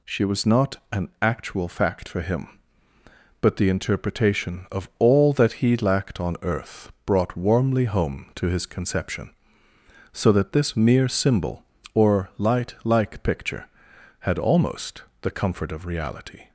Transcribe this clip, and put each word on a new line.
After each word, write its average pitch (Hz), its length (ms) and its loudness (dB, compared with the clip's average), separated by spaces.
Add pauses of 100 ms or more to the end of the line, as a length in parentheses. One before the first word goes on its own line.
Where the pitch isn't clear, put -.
She - 200 -2
was 98 200 -2
not 120 320 2 (140)
an 95 180 -4 (120)
actual 104 460 -2
fact - 420 -2
for - 140 -6
him, 82 380 -6 (840)
but - 160 2
the 98 120 2
interpretation 95 1000 -2
of 98 180 -8 (100)
all 143 360 6
that 117 200 4
he 120 220 2
lacked 98 420 -2
on 87 240 -4
earth - 480 -8 (140)
brought 92 320 0
warmly 127 480 2
home 82 520 -2
to 92 100 -4
his 87 200 -2
conception; - 640 -8 (840)
so - 200 4
that 98 200 2
this 143 260 0
mere 123 320 4
symbol, 90 540 -2 (300)
or 104 440 2
light 117 460 -2
like 113 400 0
picture, - 440 -6 (540)
had 87 180 -2
almost - 640 -2 (180)
the - 100 -4
comfort 87 400 -4
of 87 140 -10
reality. - 580 -8 (100)